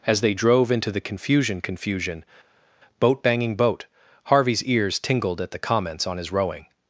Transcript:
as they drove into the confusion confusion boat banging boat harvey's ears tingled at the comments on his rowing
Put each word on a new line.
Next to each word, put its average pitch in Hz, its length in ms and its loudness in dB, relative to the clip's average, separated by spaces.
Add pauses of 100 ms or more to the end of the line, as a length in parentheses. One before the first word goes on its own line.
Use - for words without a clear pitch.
as 107 140 2
they 107 120 2
drove 117 380 4
into 113 200 0
the 98 100 -4
confusion 110 600 -2
confusion 92 640 -6 (720)
boat 127 240 2
banging 117 340 0
boat 113 280 0 (400)
harvey's 127 380 4
ears 113 360 0
tingled 101 420 -2
at 90 100 -6
the - 80 -10
comments 87 480 -4
on 90 100 -4
his 87 160 -8
rowing 87 340 -2 (220)